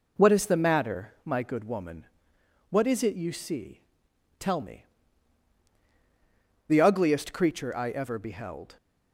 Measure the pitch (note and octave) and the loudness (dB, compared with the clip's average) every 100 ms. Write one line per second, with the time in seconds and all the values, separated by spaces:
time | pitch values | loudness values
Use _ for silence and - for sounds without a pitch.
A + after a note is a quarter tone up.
0 | _ - G#3 G#3 - E3+ E3 D#3 A2+ F2+ | _ 6 6 6 2 2 4 2 0 -6
1 | G#2 _ - B2+ B2 A#2+ G#2+ A2+ F2 E2 | -8 _ -6 -4 -4 -8 -6 -8 -10 -14
2 | - _ _ _ _ _ _ F#3+ A#3 B3 | -18 _ _ _ _ _ _ 0 0 0
3 | A3+ F#3 E3+ - - D3 F2 - _ _ | 0 -2 -6 -8 -8 -8 -8 -20 _ _
4 | _ _ _ _ F#3+ F3 G#2 A1+ _ _ | _ _ _ _ -4 -2 -4 -16 _ _
5 | _ _ _ _ _ _ _ _ _ _ | _ _ _ _ _ _ _ _ _ _
6 | _ _ _ _ _ _ - D3+ F3 F#3+ | _ _ _ _ _ _ 2 6 6 6
7 | E3+ C#3+ - - E3+ - C3 - A#2+ C#3 | 2 2 -2 0 0 0 -8 -6 -6 -6
8 | C3 A2+ A2 F#2 G#2 D2 A#2 - _ _ | -6 -6 -8 -10 -12 -12 -16 -20 _ _
9 | _ | _